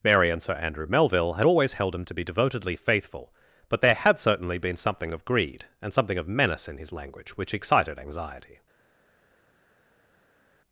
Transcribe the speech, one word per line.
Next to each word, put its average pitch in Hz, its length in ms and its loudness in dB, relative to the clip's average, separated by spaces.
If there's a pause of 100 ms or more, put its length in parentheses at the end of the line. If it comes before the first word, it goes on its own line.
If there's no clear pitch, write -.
Mary 95 280 6
and 82 100 -4
Sir - 120 -4
Andrew 78 340 -6
Melville 92 460 2
had 104 140 2
always 156 280 4
held 95 220 -2
him 87 100 -6
to 87 100 -12
be 87 80 -4
devotedly 92 540 -2
faithful, 95 560 -2 (360)
but - 120 -2
there 120 140 6
had - 240 4
certainly 90 400 0
been 87 180 -4
something 82 340 -4
of 82 140 -8
greed, 107 400 -2 (180)
and 104 100 -8
something 101 240 0
of 80 100 -4
menace 101 420 -2
in 73 80 -12
his 78 160 -12
language 71 440 -14
which - 180 -4
excited 80 440 2
anxiety. 71 600 -12 (2000)